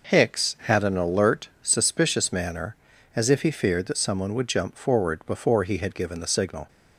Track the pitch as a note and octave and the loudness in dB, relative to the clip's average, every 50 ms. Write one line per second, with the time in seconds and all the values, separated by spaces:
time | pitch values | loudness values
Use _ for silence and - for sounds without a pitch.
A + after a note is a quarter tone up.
0 | - - G#3 E3 B2 A2 - - - - - _ - - A2 G#2 G2+ G2+ F#2+ F#2 | 0 4 6 6 6 6 2 -4 -4 -4 -6 _ 0 2 2 4 4 2 0 0
1 | F2 E2+ F2 G2+ G#2 A2 - - - - _ _ _ - - A#2 - - - - | 0 0 2 4 4 4 2 0 -6 -20 _ _ _ -2 0 0 0 -2 0 0
2 | E3 D#3 - A#2 - - - F2+ F2 F2 E2+ E2 E2 G2+ - _ _ _ - - | 0 0 0 -2 -2 -2 -2 -4 -4 -4 -6 -8 -8 -8 -10 _ _ _ -20 -20
3 | _ _ _ A#2+ A2 A#2+ C#3 C3 - D#3+ C#3+ - - G2+ F2 F2 F#2 - - - | _ _ _ 0 2 2 2 2 2 -4 -2 0 0 0 2 0 -2 -4 -4 -4
4 | - - G2+ F#2+ F#2+ G2 G#2 B2 B2+ - - G2+ F2+ F#2 - - - C#3 B2+ A2+ | -2 -2 -2 -2 -2 -4 -4 -4 -4 -2 -2 -2 -2 -4 -10 -6 -2 0 0 2
5 | F#2 E2 D#2+ - - - G#2 - - C#3 A#2 G#2+ F#2 F2+ G#2 E2 F#2+ F#2+ - - | 2 0 -4 -6 -6 -8 -8 -2 0 2 2 2 2 0 -2 -4 -4 -6 -4 -6
6 | F#2 E2 F2 E2+ E2 - - - G2 F2 - D#2 C#2+ - _ _ _ _ _ | -8 -6 -6 -10 -6 -4 -2 -2 -2 -4 -6 -12 -12 -14 _ _ _ _ _